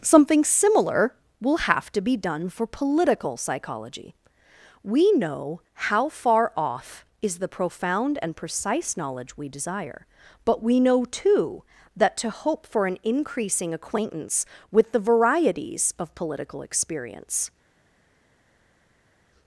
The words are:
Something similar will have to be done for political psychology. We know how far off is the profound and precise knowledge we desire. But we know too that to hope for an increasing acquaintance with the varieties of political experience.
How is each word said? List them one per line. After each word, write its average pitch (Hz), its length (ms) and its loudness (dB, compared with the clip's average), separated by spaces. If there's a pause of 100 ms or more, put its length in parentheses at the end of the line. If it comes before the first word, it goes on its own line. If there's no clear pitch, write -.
Something 302 420 6
similar 262 680 4 (260)
will 285 180 0
have - 340 -2
to 202 100 -2
be 240 160 0
done 175 320 -4
for 226 160 -6
political 277 720 -2
psychology. 127 800 -10 (680)
We 294 300 4
know 156 480 -2 (120)
how 240 360 -2
far 226 480 2
off 131 480 -6 (160)
is 185 160 -4
the 180 100 -6
profound 190 760 -2
and 165 140 -6
precise - 600 -6
knowledge 131 400 -8
we 147 140 -10
desire. 156 560 -10 (400)
But 226 180 2
we 240 160 4
know 254 240 4
too 247 600 0 (340)
that - 200 2
to 233 120 -6
hope - 360 -4
for 202 200 0
an 185 180 -4
increasing 220 720 -2
acquaintance - 720 -6 (260)
with 220 200 4
the 240 80 0
varieties 226 1000 2
of 170 160 -10
political 143 460 -8
experience. - 920 -8 (1900)